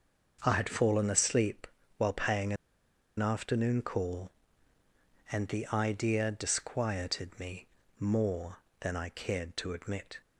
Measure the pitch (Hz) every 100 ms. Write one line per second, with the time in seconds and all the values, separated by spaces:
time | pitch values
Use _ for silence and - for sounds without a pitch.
0 | _ _ _ _ - 110 107 - 113 107
1 | 104 98 - 127 104 - - _ _ _
2 | 104 - - 104 101 101 _ _ _ _
3 | _ - 107 110 - 117 117 120 - 104
4 | 90 87 95 _ _ _ _ _ _ _
5 | _ _ - 107 101 107 113 110 107 104
6 | 117 110 110 104 95 - - - 113 95
7 | 90 - 90 - 92 92 - _ _ _
8 | 101 110 107 87 87 - _ _ 95 87
9 | 85 - - 95 85 - 92 87 - 98
10 | - - _